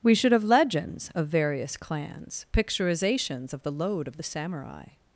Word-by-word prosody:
We 230 -1 +8
should 250 +4 +4
have 235 -2 +6
legends 240 - +3
of 165 -4 -1
various 150 -4 0
clans, 150 -3 -8
picturizations 180 - 0
of 145 - -9
the 145 - -4
load 160 +1 -3
of 130 - -12
the 165 - -10
Samurai. 155 -1 -7
165 Hz, 165 wpm, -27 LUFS, 145-215 Hz, -, We